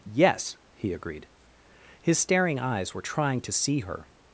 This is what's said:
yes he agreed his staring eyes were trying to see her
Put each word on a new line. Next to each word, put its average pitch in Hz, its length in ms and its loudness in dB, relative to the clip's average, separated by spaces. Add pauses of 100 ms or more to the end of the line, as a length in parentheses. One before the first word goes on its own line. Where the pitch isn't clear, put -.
yes 127 520 2 (160)
he 95 200 -4
agreed 76 360 -8 (720)
his 165 180 2
staring 180 420 2
eyes 117 340 -2
were 92 80 -8
trying 139 420 0
to - 100 -8
see 143 300 0
her 92 260 -10 (280)